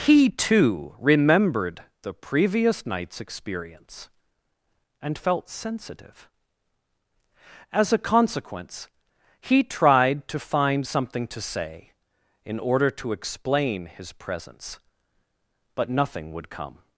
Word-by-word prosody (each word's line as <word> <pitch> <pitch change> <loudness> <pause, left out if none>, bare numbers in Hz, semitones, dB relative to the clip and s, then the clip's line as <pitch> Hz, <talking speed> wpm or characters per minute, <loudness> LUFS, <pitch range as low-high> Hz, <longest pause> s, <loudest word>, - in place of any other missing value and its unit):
He, 290 -3 +8
too, 200 - +2
remembered 145 - +4 0.2
the - - -9
previous 210 +8 0
night's 90 -2 -7
experience, 85 -4 -11 0.9
and 150 +2 -5
felt 180 -2 -2
sensitive. 225 0 -11 1.4
As 215 0 +2
a - - +6
consequence 230 +2 -1 0.5
he 265 +1 +4
tried 140 - +4
to 150 - -6
find 140 -2 0
something 125 -3 -4
to 115 - -10
say 80 -5 -8 0.5
in 110 +1 -7
order 130 +3 +2
to 120 -4 -6
explain 130 -4 -2
his 85 +1 -15
presence, - - -11 1.0
but - - -3
nothing 125 - -3
would 85 -2 -11
come. - - -12
140 Hz, 105 wpm, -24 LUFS, -, 1.4 s, He